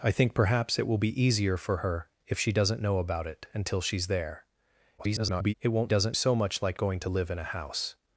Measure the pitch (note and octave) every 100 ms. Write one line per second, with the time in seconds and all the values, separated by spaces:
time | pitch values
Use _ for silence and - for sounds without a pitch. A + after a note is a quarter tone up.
0 | A#2+ - B2 - G2 A#2+ A#2 - A2+ A2
1 | A2 A2 B2+ G#2+ G2 F#2 - F#2 F#2+ E2+
2 | - _ - - - G#2+ G2 A2+ G2+ F#2+
3 | F2 E2 D#2+ D#2 - G#2+ F#2+ G2 - F#2+
4 | F#2 F#2 D#2 D#2 _ _ _ _ _ _
5 | G2+ G#2+ G#2 F2+ G2+ G#2 B2 A2+ A2+ G#2
6 | G#2+ - C3 A#2+ G2+ - F#2+ F2+ G2+ F#2
7 | F#2 F#2 F2 F2 D#2 F#2 D2 - - -
8 | _